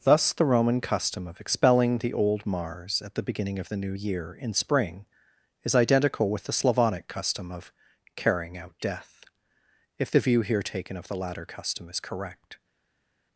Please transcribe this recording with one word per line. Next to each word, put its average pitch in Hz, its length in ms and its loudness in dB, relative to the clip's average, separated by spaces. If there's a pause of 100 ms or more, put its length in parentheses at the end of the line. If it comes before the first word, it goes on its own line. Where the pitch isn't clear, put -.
Thus 147 300 6
the 165 120 2
Roman 120 360 4
custom - 460 -4
of 85 120 -12
expelling 123 600 4
the 120 140 -2
old 104 340 0
Mars 87 560 -4
at 101 100 -14
the - 80 -2
beginning 98 380 -4
of 92 100 -8
the 104 80 -4
new 98 160 -4
year 95 420 -4
in 120 200 -6
spring 101 520 -2 (580)
is 117 120 -2
identical 127 540 4
with 101 160 -4
the - 80 -6
Slavonic 117 560 2
custom 92 420 -6
of 87 220 -12 (420)
"carrying 87 420 -2
out 87 220 -14
Death," - 460 -6 (720)
if - 120 -2
the 139 120 4
view 120 180 2
here 104 240 0
taken 92 320 -6
of 92 140 -10
the 98 80 -4
latter 90 280 -8
custom - 440 -10
is 87 100 -8
correct. - 600 -12 (760)